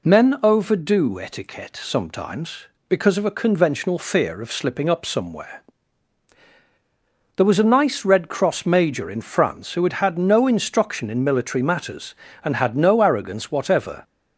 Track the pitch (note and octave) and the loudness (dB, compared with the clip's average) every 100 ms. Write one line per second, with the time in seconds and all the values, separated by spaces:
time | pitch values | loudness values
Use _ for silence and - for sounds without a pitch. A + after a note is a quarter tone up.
0 | D#3 G#3 B3+ C#4 G#3+ G#3+ F#3 G#3 D3+ G#3 | 6 6 6 4 2 2 2 -2 2 2
1 | C3+ F#2 - - F#2+ - - - - A#2+ | 2 -2 -10 -12 -12 -14 -16 -14 -4 -4
2 | E2+ - - G#2 E3 - - _ _ F3+ | -4 -10 -10 -8 -10 -12 -20 _ _ 0
3 | G#3 F#3+ G#3 - A3+ F#3 E3 C#3+ - F3 | 2 0 -4 -2 -2 2 2 0 -4 -4
4 | - F#3+ - F2 A#2 - C#3 B2+ D3+ E3+ | -2 0 0 -4 -10 -4 -4 -2 -2 -2
5 | - C3 F2+ D#2 - - _ _ _ _ | -2 -6 -6 -12 -14 -18 _ _ _ _
6 | _ _ _ _ _ _ _ _ _ _ | _ _ _ _ _ _ _ _ _ _
7 | _ _ _ - G3 F#3+ A3 B3+ D4 - | _ _ _ 0 2 4 4 4 2 -2
8 | F#3+ F#3+ E3 - F3 - E3+ F3+ E3 B2+ | 2 2 2 0 0 0 2 2 2 -2
9 | E2+ G#2+ - - B2+ - - F3 F3 - | -6 -8 -2 0 0 -2 -8 -2 -2 0
10 | G3 E3+ F#3 A3 C4 A3 - - - - | -2 0 2 4 4 0 0 -2 -2 -4
11 | G#2+ A#2+ C#3 C3 - C3 C#3 F3 - D2+ | -4 -2 0 0 -2 -2 0 -2 -6 -14
12 | - - - - D#3 C3 B2 B2 F3 A3+ | -16 -20 -20 -8 -6 0 0 2 4 4
13 | G3+ A2+ F#2 G#2 - D3 - E3+ - C2+ | 4 2 -4 -10 -6 -6 0 0 0 -14
14 | - _ _ | -16 _ _